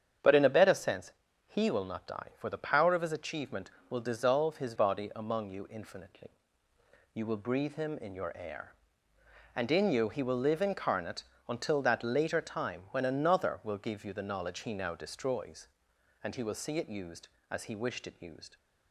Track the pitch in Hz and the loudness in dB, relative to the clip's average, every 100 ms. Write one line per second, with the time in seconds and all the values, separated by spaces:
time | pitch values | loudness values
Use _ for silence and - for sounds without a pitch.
0 | _ _ - 143 139 143 190 156 - 95 | _ _ 8 8 8 8 8 6 0 -4
1 | - _ _ _ _ - 220 117 95 90 | -6 _ _ _ _ 0 0 0 -2 -6
2 | - - - - 107 98 - 147 170 180 | -6 -10 -10 -8 -6 -6 2 6 6 4
3 | 165 156 - 160 131 101 90 - _ 123 | 0 -4 -6 -6 -6 -6 -8 -18 _ -4
4 | 120 110 127 139 156 - 127 117 104 98 | -2 2 4 4 2 -2 -8 4 4 4
5 | 101 113 107 113 101 95 - 110 101 95 | -4 -8 -4 -4 -4 -8 -10 -12 -12 -14
6 | - - - _ _ _ _ _ _ _ | -16 -20 -20 _ _ _ _ _ _ _
7 | _ 113 110 107 110 131 147 147 156 151 | _ -6 -2 -2 0 0 0 -4 -6 -6
8 | 104 92 87 - 85 73 - _ _ _ | -8 -6 -6 -6 -10 -10 -14 _ _ _
9 | _ _ _ - - 117 120 165 208 123 | _ _ _ -20 -10 -4 2 4 4 2
10 | 107 143 127 123 139 160 202 185 - 98 | 2 0 -2 2 2 2 0 0 0 0
11 | 87 - - _ - 120 - 147 131 113 | -2 -10 -14 _ -8 -6 0 2 4 2
12 | 117 131 156 165 - 165 123 87 95 135 | 2 0 2 -2 -2 -4 -4 -6 -6 -2
13 | 127 135 160 185 90 76 113 101 113 104 | 0 2 4 4 2 -2 -6 -4 -4 -6
14 | 104 98 98 98 90 90 127 101 92 82 | -6 -6 -4 -4 -4 -6 -8 -4 -4 -6
15 | 78 - 135 123 - 78 - _ _ _ | -10 -6 -2 -2 -6 -16 -20 _ _ _
16 | _ _ 107 101 110 - - 156 - 104 | _ _ -8 -4 -4 -4 -4 -4 -4 -8
17 | 87 82 - _ _ 101 - 104 123 - | -8 -12 -18 _ _ -8 -6 -4 -4 -4
18 | - - 85 78 - - _ _ _ | -12 -14 -16 -16 -18 -20 _ _ _